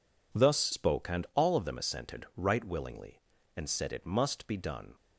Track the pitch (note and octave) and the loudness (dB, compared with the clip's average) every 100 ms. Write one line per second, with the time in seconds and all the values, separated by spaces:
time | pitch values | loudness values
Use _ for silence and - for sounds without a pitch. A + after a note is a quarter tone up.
0 | _ _ _ G#2 C3+ D3 - - E2 C#2 | _ _ _ 6 6 6 0 2 2 2
1 | - F2 - - E3 D#3+ D2 B1 - C2 | 0 -4 -2 2 2 2 -2 -4 -4 -6
2 | A#1+ A#1 - - F#2 A2+ G2 E2 B1+ G#1+ | -8 -12 -12 -2 2 2 0 -4 -4 -10
3 | G#1 - _ _ _ - D2+ - D2 B1+ | -14 -18 _ _ _ -8 -4 -2 -2 -4
4 | - G2+ C#3 - - G2+ F2+ B1 G1+ - | -2 0 0 -2 -6 -4 -4 -6 -10 -20
5 | _ | _